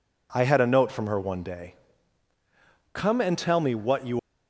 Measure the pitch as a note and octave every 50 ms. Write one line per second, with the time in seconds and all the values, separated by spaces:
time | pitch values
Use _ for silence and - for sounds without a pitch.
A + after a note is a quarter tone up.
0 | _ _ _ _ _ _ - B2+ B2 C3 D3 C3+ B2 A#2+ B2+ C3 B2+ - - -
1 | A2 G#2 G#2+ G2+ F#2+ G2 F#2 F#2 F2 F#2 F2+ F2 F2 F2+ - _ _ _ _ _
2 | _ _ _ _ _ _ _ _ _ _ _ _ _ _ _ _ _ _ _ -
3 | - G3+ A3+ B3+ A3 F3+ F3 - - E3+ E3+ E3+ D#3 C3 A#2+ A2 G#2 A#2+ C3+ B2+
4 | C3 B2 A#2+ A#2+ _ _ _ _ _